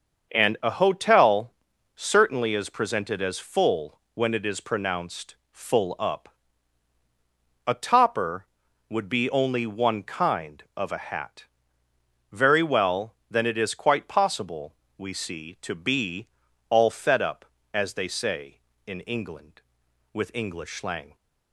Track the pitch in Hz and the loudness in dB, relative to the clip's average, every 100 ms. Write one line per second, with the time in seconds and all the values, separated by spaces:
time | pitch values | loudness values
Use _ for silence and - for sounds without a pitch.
0 | _ _ _ 113 104 110 117 - 196 185 | _ _ _ 2 2 2 -4 2 2 2
1 | - 220 123 101 113 _ _ _ _ _ | 6 8 8 4 -2 _ _ _ _ _
2 | - 202 214 127 113 104 98 - 107 110 | 2 4 4 2 -2 -2 -6 -4 -2 -2
3 | 98 101 95 92 - - 170 87 76 _ | -4 -4 -4 -4 -4 2 2 2 -6 _
4 | _ - 113 113 104 95 - 110 98 90 | _ -2 -2 0 -4 -6 -4 -2 -2 -4
5 | 87 - - _ _ - - 120 92 - | -6 -12 -16 _ _ -20 0 0 0 -4
6 | 104 78 - _ _ _ _ _ _ _ | -4 -6 -12 _ _ _ _ _ _ _
7 | _ _ _ _ _ _ - 123 - 240 | _ _ _ _ _ _ -4 -4 4 4
8 | 240 - 85 90 _ _ _ _ _ 110 | 6 2 -4 -6 _ _ _ _ _ -6
9 | 98 123 123 135 131 123 113 104 120 110 | -2 -2 0 0 0 -2 -4 0 0 0
10 | - - 175 98 80 76 - - 98 85 | -8 -2 0 0 -6 -18 -18 -8 -6 -6
11 | - 85 67 - - _ _ _ _ _ | -8 -10 -10 -16 -20 _ _ _ _ _
12 | _ _ _ 98 135 156 165 123 95 92 | _ _ _ 2 4 4 4 4 4 0
13 | 110 _ _ 113 117 110 110 - 151 143 | -4 _ _ 0 0 0 -2 2 2 2
14 | - - 196 - 92 80 73 _ _ - | 2 0 0 -2 -8 -10 -12 _ _ -12
15 | 95 92 - 82 78 92 - 90 95 135 | -10 -8 -8 -10 -12 -16 -10 -6 -2 -2
16 | 98 87 127 _ _ _ _ 113 113 - | -4 -8 -14 _ _ _ _ 4 4 2
17 | - 127 90 71 - _ _ 104 98 - | 0 2 0 -6 -18 _ _ -4 -4 -4
18 | 92 - 113 78 69 _ _ _ - 92 | -6 -4 -4 -4 -10 _ _ _ -12 -12
19 | - 120 87 76 76 _ _ _ _ _ | -8 -8 -8 -14 -18 _ _ _ _ _
20 | _ 104 101 123 107 85 78 - 98 85 | _ -8 -6 -6 -8 -8 -12 -8 -6 -8
21 | 73 _ _ _ _ | -10 _ _ _ _